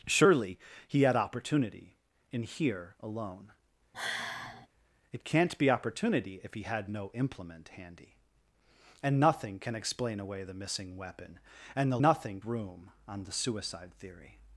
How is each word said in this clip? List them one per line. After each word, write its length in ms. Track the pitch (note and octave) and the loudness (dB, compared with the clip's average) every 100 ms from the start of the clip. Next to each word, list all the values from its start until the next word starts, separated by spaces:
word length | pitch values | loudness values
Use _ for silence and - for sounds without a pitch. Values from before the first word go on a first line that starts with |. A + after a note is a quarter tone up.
| - | 0
"Surely 500 | - F3 D3+ G2 - - - - | 8 8 8 2 -8 -16 -20 0
he 160 | C#3+ | 4
had 120 | C3+ | 6
opportunity, 760 | A#2+ G2+ A#2+ - D3+ A2+ F#2 F2 _ _ _ _ | 4 0 -4 0 0 0 -6 -20 _ _ _ _
in 100 | B2 | -6
here 540 | A2 - D3+ F#2+ F2 _ | -6 -2 0 0 -10 _
alone." 520 | A2 A2 G#2 F#2 G2+ _ _ _ _ - - - - - - - - _ _ _ _ | -10 -8 -8 -10 -18 _ _ _ _ -8 -6 -4 -6 -8 -12 -16 -20 _ _ _ _
"It 120 | A#2+ | -12
can't 320 | - D#3 F3 - | 2 4 4 4
be 140 | C#3 | 4
opportunity 680 | A#2+ A#2 - A#3 D#3 F#2+ F#2+ | 6 0 0 0 0 -2 -10
if 120 | - | -10
he 100 | A2 | -10
had 240 | F#2+ A2+ G2 | -4 -4 -4
no 240 | G#2+ G2 | -6 -6
implement 540 | A#2 C3 - F2 E2 E2 | -2 -4 -4 -14 -14 -18
handy. 480 | - F2 E2+ - _ _ _ _ _ _ _ - - | -18 -18 -18 -20 _ _ _ _ _ _ _ -20 -4
And 200 | C#3+ C#3 | 2 6
nothing 400 | D#3 D#3 A2 G2 | 6 6 -6 -6
can 160 | B2 A2+ | -6 -4
explain 420 | - - A#2+ G#2 | -6 -4 -4 -4
away 260 | G2 G2 | -6 -8
the 140 | F#2+ F#2+ | -8 -10
missing 380 | G2 - F#2 F#2 | -6 -6 -8 -10
weapon, 420 | F#2 E2+ F2 F2 - - - C3+ | -12 -12 -16 -18 -20 -20 -6 0
and 160 | C#3 | 2
the 80 | B2 | 6
nothing 400 | D3 D#3 A2+ G2 | 6 4 -2 -8
room, 480 | G#2+ A#2 G2+ F2+ G2 - - | -6 -4 -6 -12 -18 -20 -8
on 160 | G2+ | -8
the 80 | F#2+ | -6
suicide 640 | - C3 G#2+ - E2+ F2+ | -4 -2 -2 -6 -10 -14
theory." 460 | - F#2+ F2 C#2 - - | -16 -16 -16 -20 -20 -20